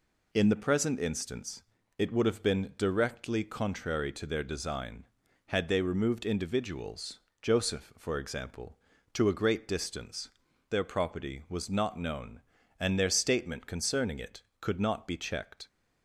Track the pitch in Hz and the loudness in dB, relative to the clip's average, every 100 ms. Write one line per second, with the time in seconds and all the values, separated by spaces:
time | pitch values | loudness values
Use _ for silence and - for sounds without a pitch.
0 | _ _ _ 110 104 104 - 143 151 131 | _ _ _ 4 6 6 2 2 2 0
1 | 82 78 - 71 - - _ _ _ - | 0 -2 -6 -8 -10 -14 _ _ _ -2
2 | 104 117 113 101 104 98 98 - 98 95 | 0 4 2 4 2 2 0 0 2 2
3 | 117 117 - 113 107 - 107 90 85 78 | 0 -2 -4 -2 -2 -4 -4 -2 -2 -2
4 | 71 - 78 78 69 73 80 69 60 57 | -2 -6 -4 -4 -2 -6 -4 -6 -6 -12
5 | - _ _ _ _ 95 85 95 92 92 | -20 _ _ _ _ -2 2 2 4 2
6 | 113 117 107 101 90 123 113 71 52 55 | 2 0 0 0 0 -2 -2 -8 -8 -10
7 | - - _ _ - 113 - 73 - - | -12 -14 _ _ 4 4 4 -4 -10 -10
8 | - 73 67 69 64 - 60 - _ _ | -4 -4 -2 -8 -8 -12 -14 -16 _ _
9 | _ - 107 90 110 110 - 90 - 71 | _ 4 4 6 2 2 0 -4 -4 -10
10 | 57 - - _ _ _ _ 107 90 98 | -10 -12 -14 _ _ _ _ -2 0 0
11 | 85 - 73 67 76 90 78 98 107 - | -2 -2 -8 -10 -6 -6 -2 0 0 -2
12 | 82 73 57 58 _ _ _ _ 95 95 | -4 -4 -8 -16 _ _ _ _ 0 4
13 | 95 - - 127 87 73 - 87 - 135 | 4 2 2 2 0 -10 -6 -4 -2 0
14 | 117 71 58 - _ _ - 90 107 104 | -2 -4 -10 -14 _ _ -4 0 0 0
15 | - 85 - 73 - - - _ _ _ | -4 -6 -2 -4 -6 -16 -20 _ _ _